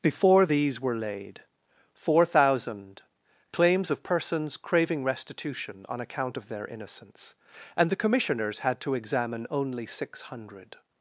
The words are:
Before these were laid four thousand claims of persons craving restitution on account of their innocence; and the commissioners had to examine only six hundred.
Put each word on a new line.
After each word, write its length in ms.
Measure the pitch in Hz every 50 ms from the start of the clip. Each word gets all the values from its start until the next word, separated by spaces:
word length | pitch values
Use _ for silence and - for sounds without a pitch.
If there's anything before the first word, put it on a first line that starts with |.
Before 460 | - 160 - - - 185 190 190 190
these 360 | 156 151 147 147 143 127 117
were 140 | 131 127 117
laid 460 | 113 110 107 101 101 98 98 95 - _ _ _ _ _ _ _ _ _ _ _
four 280 | _ - - 151 165 175
thousand 760 | 165 - 156 139 135 135 123 - 123 110 101 98 98 98 - _ _ _ _ _ _ _ _ _ _
claims 400 | - - 170 175 180 185 190 -
of 140 | 147 - _
persons 520 | - 180 165 - - 170 160 156 151 -
craving 460 | - - - 185 170 165 160 170 143
restitution 840 | 131 131 127 - - - 139 - - 151 131 - - - 98 95 98 -
on 100 | 120 120
account 400 | 120 _ - 147 131 127 123
of 120 | 123 101 107
their 180 | 113 104 104
innocence; 640 | - 120 110 104 95 - - 107 98 _ - - - - _ _ _ - - - - -
and 140 | - 170 165
the 60 | 185
commissioners 640 | - - 214 226 262 - - 143 113 110 104 104 -
had 200 | - 135 127 _
to 120 | - 147 135
examine 540 | 123 113 - 147 127 120 113 117 113 117 -
only 380 | - 143 139 135 127 120 113
six 360 | - - - 139 - - - -
hundred. 540 | - 135 120 110 101 101 98 92 82 - - _ _ _ _